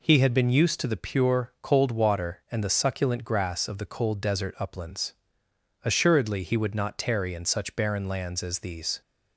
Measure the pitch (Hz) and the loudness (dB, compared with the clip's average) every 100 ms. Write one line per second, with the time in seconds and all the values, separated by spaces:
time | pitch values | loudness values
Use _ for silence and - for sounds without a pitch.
0 | - 151 131 123 123 131 170 - 123 107 | 6 6 6 4 4 4 2 0 -4 -4
1 | - 135 127 127 120 _ - 139 135 113 | -2 0 2 2 -2 _ 2 4 4 2
2 | 110 101 87 - _ 113 101 - 139 - | 2 2 -2 -8 _ -4 -2 0 -2 0
3 | 135 120 117 107 92 87 - 101 104 - | -2 -2 -2 -2 0 -4 -6 -6 -8 -2
4 | 113 104 104 95 95 - 98 - 82 - | -2 0 -2 -2 -4 -6 -8 -6 -10 -8
5 | - _ _ _ _ _ _ _ 117 - | -8 _ _ _ _ _ _ _ -2 2
6 | 175 160 110 101 90 113 107 104 104 - | 4 4 2 -2 0 0 0 -2 -4 -4
7 | - 110 92 85 87 110 - - 107 104 | -4 -2 -2 -4 -4 -4 -4 -2 -2 -2
8 | 98 95 90 90 90 87 92 82 78 - | -2 -4 -4 -6 -6 -6 -8 -8 -8 -8
9 | _ _ _ | _ _ _